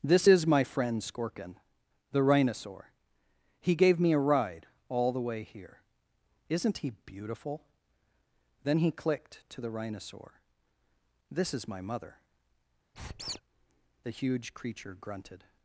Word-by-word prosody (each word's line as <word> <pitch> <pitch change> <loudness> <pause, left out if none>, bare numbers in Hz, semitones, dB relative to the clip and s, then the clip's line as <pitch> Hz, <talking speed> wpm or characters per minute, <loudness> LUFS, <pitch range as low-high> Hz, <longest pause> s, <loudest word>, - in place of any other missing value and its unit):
"This 175 +6 +6
is 185 -5 +9
my 145 -4 +6
friend 120 -3 -2
Skorkin, 110 -6 -8 0.6
the 140 -1 +4
rhinosaur. 125 -8 +2 0.7
He 175 -1 +2
gave 180 0 +6
me 170 -2 +5
a 150 - +5
ride 125 - +1 0.2
all 125 0 +1
the 130 0 -4
way 115 -2 -4
here. 105 -4 -18 0.7
Isn't 175 +7 0
he 140 - -5
beautiful?" 115 +9 -10 1.0
Then 145 +3 +2
he 165 -1 +3
clicked 155 0 -4
to 130 - -13
the 115 -2 -6
rhinosaur, 110 -2 -10 0.9
"This 180 -2 -2
is 130 -6 -6
my 95 - -9
mother." 95 - -9 1.8
The - - -7
huge 125 0 -3
creature 110 -5 -10
grunted. 100 +1 -14
130 Hz, 125 wpm, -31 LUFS, 110-155 Hz, 1.8 s, is